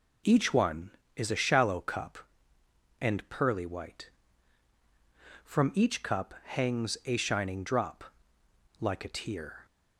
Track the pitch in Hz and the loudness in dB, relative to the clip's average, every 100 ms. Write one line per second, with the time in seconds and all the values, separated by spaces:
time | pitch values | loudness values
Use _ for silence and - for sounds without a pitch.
0 | _ _ - 226 - 127 92 80 95 - | _ _ 4 6 6 4 2 -2 -10 -18
1 | _ - 107 107 - 143 117 90 - - | _ -8 -4 0 4 4 4 0 -4 -6
2 | - - - _ _ _ _ _ _ _ | -8 -14 -20 _ _ _ _ _ _ _
3 | 123 101 - - 135 98 87 87 80 - | -2 -2 -4 -2 0 0 -6 -8 -10 -14
4 | - _ _ _ _ _ _ _ _ _ | -20 _ _ _ _ _ _ _ _ _
5 | _ _ - - - - 139 190 233 - | _ _ -20 -20 -4 2 2 4 2 0
6 | - 98 - - - - 127 120 113 - | -2 -2 -4 -14 -6 -2 0 0 -2 -4
7 | - 120 - 104 95 95 92 127 90 - | -4 -2 0 0 -2 -4 -2 0 -2 -8
8 | - _ _ _ _ _ _ _ 107 95 | -20 _ _ _ _ _ _ _ -4 -2
9 | 107 - - 95 76 - - _ _ | -8 -10 -8 -8 -10 -16 -20 _ _